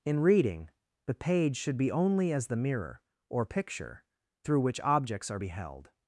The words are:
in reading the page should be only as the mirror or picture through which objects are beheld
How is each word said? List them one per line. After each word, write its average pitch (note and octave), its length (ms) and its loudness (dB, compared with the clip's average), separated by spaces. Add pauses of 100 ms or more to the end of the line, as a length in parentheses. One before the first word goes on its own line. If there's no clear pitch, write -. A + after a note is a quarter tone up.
in D3 160 0
reading C3+ 500 4 (380)
the B2+ 80 -2
page E3 420 0
should C#3 200 -4
be C3 140 2
only F#3 420 2
as C3+ 140 -2
the A#2+ 80 -4
mirror A#2 480 -4 (260)
or A#2+ 160 0
picture - 640 -6 (400)
through D3 160 4
which B2+ 220 0
objects C3+ 480 0
are G#2 100 -4
beheld E2 540 -10 (160)